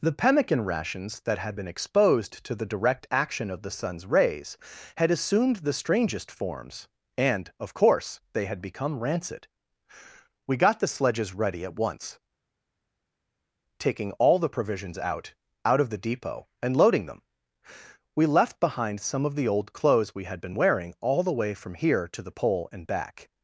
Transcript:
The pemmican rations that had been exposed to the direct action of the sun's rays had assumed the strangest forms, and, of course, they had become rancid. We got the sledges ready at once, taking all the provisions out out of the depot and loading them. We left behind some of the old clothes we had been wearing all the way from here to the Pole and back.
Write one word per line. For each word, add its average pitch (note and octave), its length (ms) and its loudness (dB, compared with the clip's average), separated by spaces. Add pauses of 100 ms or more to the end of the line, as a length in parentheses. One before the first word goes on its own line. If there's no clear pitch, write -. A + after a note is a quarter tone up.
The D3+ 160 0
pemmican A#3+ 460 4
rations F#2 600 -6
that G#2+ 120 0
had G2+ 220 -6
been F#2+ 100 -6
exposed C#3+ 760 2
to A#2+ 100 -4
the G#2 140 -4
direct A2+ 420 0
action B2+ 400 -2
of F#2 120 -8
the G2 80 -8
sun's F2+ 360 -8
rays G#2+ 500 0 (380)
had E3 160 2
assumed A3 460 2
the C#3+ 160 -2
strangest F3 580 -2
forms, C2+ 560 -8 (300)
and, A#2 420 0
of G2+ 140 -8
course, - 480 2 (120)
they G#2 120 0
had F#2+ 160 -6
become B2+ 400 -6
rancid. D#3 480 -4 (960)
We C3 100 0
got F#3 220 4
the F#3 80 0
sledges A2+ 480 0
ready F#2 300 -2
at F2 100 -8
once, G2 460 -6 (1600)
taking G#2+ 360 -2
all D#3 260 4
the E3 100 -2
provisions G2 480 -6
out E2 380 -6 (300)
out C3 160 4
of A#2+ 80 0
the G#2 140 -6
depot A2+ 440 -6 (140)
and B2+ 160 0
loading D#3+ 300 4
them. - 140 -16 (920)
We D#3 100 4
left D#3+ 360 4
behind A2+ 400 -2
some C#3 240 -2
of C#3+ 100 -2
the C3 140 0
old G#2 240 0
clothes B2 420 4
we G2 80 -8
had F#2 160 -8
been F#2 160 -8
wearing G#2 480 0
all C#3 220 0
the E3 160 -2
way G#2 160 -2
from G2 180 -12
here G#2+ 340 2
to - 140 -12
the F2+ 160 -12
Pole F#2+ 340 0
and F2 140 -12
back. - 460 -6 (120)